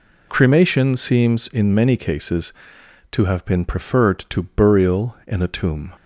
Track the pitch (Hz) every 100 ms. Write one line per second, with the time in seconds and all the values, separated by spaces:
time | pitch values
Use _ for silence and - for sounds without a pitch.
0 | _ _ _ - 131 151 180 143 135 131
1 | - 123 117 117 - 117 101 101 123 120
2 | - 76 - 87 - _ - - - _
3 | _ - 98 92 - 90 87 - - 127
4 | 110 92 - - 87 - 104 101 92 92
5 | 120 - - 92 90 - 92 76 71 -